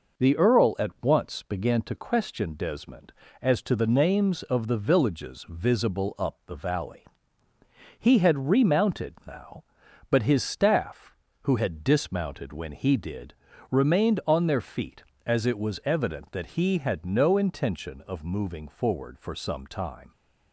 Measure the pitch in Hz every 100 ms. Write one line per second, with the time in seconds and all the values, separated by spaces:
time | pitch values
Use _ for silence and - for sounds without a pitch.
0 | _ _ 131 147 196 247 123 101 104 -
1 | 123 147 87 - - 98 113 120 - 104
2 | - 240 - - 87 78 85 73 - -
3 | - _ - - 131 123 - 110 113 123
4 | 170 196 196 175 - 127 113 117 104 180
5 | 123 82 67 65 - 82 107 117 110 92
6 | 98 - 90 _ - 82 90 90 71 -
7 | - _ _ _ _ _ _ _ - _
8 | 233 254 175 143 135 220 208 151 208 -
9 | 69 - - - - - _ _ _ -
10 | - 135 113 139 - - 202 185 82 -
11 | - _ _ _ - 117 107 78 80 147
12 | - 92 78 73 69 71 82 73 135 131
13 | 82 67 - _ _ - - 131 143 180
14 | 220 214 - 165 170 139 - - 101 -
15 | _ _ - 117 113 107 107 95 139 165
16 | 110 76 - 92 82 - 185 185 131 87
17 | 87 104 151 202 202 - 131 - - 67
18 | - 90 80 101 98 82 78 _ 120 80
19 | 64 64 - 78 - 71 67 - 85 62
20 | - _ _ _ _